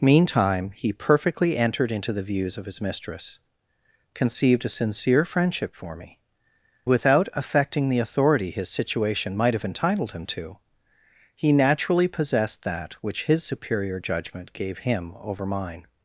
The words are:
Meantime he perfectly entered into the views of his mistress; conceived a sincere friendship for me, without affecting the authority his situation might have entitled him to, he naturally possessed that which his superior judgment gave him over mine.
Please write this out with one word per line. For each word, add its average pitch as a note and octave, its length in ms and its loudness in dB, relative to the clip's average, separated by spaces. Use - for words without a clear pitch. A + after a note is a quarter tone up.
Meantime G#2 680 4
he G#2+ 200 -4
perfectly D#3+ 640 2
entered A#2 360 0
into G#2+ 200 -4
the G2+ 120 -4
views F#2+ 340 -2
of G2 80 -10
his G2 160 -6
mistress; - 560 -4
conceived B2 500 4
a - 140 2
sincere B2 440 4
friendship F3 520 -2
for E2 200 -12
me, - 240 -16
without C3 480 4
affecting C#3 560 0
the B2+ 100 2
authority A#2+ 520 0
his F#2 180 -4
situation G#2+ 680 -2
might A#2 180 2
have G#2+ 120 -4
entitled E3 480 -2
him E2+ 120 -10
to, E2+ 320 -10
he D3+ 160 2
naturally D3 560 4
possessed C3 560 -2
that E2+ 380 -8
which - 240 -8
his D#3+ 180 2
superior G2 560 -2
judgment F2+ 540 -6
gave F#2+ 260 -6
him F2+ 380 -4
over G2 280 -8
mine. F#2+ 400 -6